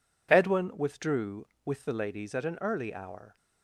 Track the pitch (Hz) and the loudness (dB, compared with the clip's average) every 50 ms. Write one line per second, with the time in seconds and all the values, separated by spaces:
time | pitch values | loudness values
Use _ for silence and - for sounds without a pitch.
0 | _ _ _ _ _ - - 180 180 185 196 185 180 185 - 180 143 143 - - | _ _ _ _ _ 6 8 8 8 6 2 2 0 -2 -2 -2 -2 -2 -2 -4
1 | - 160 147 123 110 101 101 104 - _ _ _ _ 143 139 - - 147 120 110 | -2 0 0 0 0 -2 -6 -8 -12 _ _ _ _ -6 -6 -4 -4 -4 -2 -2
2 | 107 104 101 104 104 104 - 131 131 165 170 - 180 208 226 160 120 107 98 98 | -2 -4 -4 -8 -8 -6 -6 -4 -4 -4 -6 -4 -4 -4 -2 -2 -4 -6 -6 -8
3 | 95 92 92 101 107 110 - _ _ _ _ _ | -12 -12 -14 -14 -16 -20 -20 _ _ _ _ _